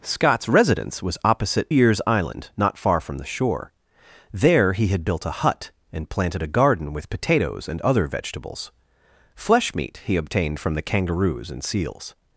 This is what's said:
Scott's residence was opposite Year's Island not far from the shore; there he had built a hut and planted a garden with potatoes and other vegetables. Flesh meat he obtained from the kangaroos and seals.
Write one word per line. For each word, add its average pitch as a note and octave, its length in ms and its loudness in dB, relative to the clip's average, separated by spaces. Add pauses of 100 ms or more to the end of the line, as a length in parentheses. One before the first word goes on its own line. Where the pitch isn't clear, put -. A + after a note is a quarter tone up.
Scott's - 460 0
residence E3 540 2
was F#2 200 -4
opposite A2 480 0
Year's A#2+ 400 6
Island G2+ 480 -2
not G#2 220 2
far F2 220 2
from C#2 180 -8
the C#2+ 80 -8
shore; - 460 -4 (600)
there G#2 420 4
he G#2 140 2
had F2+ 160 0
built E2+ 220 -4
a D#2 60 -4
hut - 400 -2 (200)
and D#2+ 180 -8
planted F2 320 -2
a D#2 60 -4
garden D#2+ 460 0
with D2+ 160 -10
potatoes D#2+ 580 -2
and D#2+ 140 -6
other A2 260 2
vegetables. - 640 -10 (640)
Flesh - 400 2
meat - 300 -6
he F#2 120 2
obtained D#2 420 -2
from D#2+ 160 -2
the D2+ 80 -2
kangaroos F2 680 0
and C2+ 140 -10
seals. - 520 -6 (220)